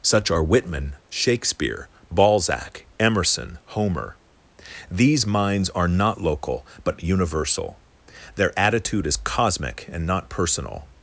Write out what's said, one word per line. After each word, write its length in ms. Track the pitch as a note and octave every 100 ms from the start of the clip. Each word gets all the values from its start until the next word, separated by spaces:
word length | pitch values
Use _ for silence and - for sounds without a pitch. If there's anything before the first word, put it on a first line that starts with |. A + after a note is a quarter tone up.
Such 300 | - A2 -
are 120 | E2
Whitman, 520 | D#2 A#2 F2 D2 C#2 C2+ _
Shakespeare, 800 | - - A#2+ - - C2 G1+ - - -
Balzac, 800 | E2+ G2+ G#2 F2 B1+ - - - -
Emerson, 600 | A2+ G#2+ E2 - - E2+
Homer. 520 | - G#2+ G#2 D#2 G1+ - _ _ _ - - - -
These 380 | F2+ C3 D3+ G#2
minds 420 | G#2 G2+ G2+ F#2
are 180 | F#2+ F2
not 320 | F2+ G#2 -
local, 440 | E2+ D2 - B1+ - -
but 200 | - -
universal. 800 | E2 F#2 F2 D#2 D2 - - - _ _ - - -
Their 220 | - F#2+ -
attitude 480 | G2+ A2+ - G#2+
is 120 | D#2 -
cosmic 720 | - - A#2 - C2 - -
and 160 | F2 E2
not 220 | F#2 -
personal. 600 | - F2+ - B1+ G1+ - -